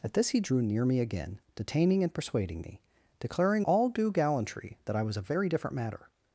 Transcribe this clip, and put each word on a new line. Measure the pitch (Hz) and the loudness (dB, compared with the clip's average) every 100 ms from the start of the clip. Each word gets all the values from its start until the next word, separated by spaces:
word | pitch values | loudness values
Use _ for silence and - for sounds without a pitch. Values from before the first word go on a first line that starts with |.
At | - | 0
this | - 233 | 0 2
he | 247 | 0
drew | 196 131 | 2 2
near | 113 107 | 2 2
me | 127 127 | 2 2
again, | 117 92 76 95 _ | 0 -2 -6 -10 _
detaining | - 107 156 175 190 | -10 -2 2 4 4
and | 175 | 2
persuading | - - 117 90 82 | -2 -2 -2 -2 -4
me, | - - _ _ _ _ | -8 -14 _ _ _ _
declaring | - - 185 214 | -4 0 2 2
all | 196 190 247 | 2 2 2
due | 233 220 | 0 0
gallantry | 185 151 143 104 - - - | 2 2 0 -2 -8 -14 -10
that | - | -4
I | 107 | -2
was | 110 104 | 0 -2
a | |
very | 95 160 196 | -2 -2 0
different | 160 - | -2 -4
matter. | 135 113 98 - _ _ | -4 -6 -8 -16 _ _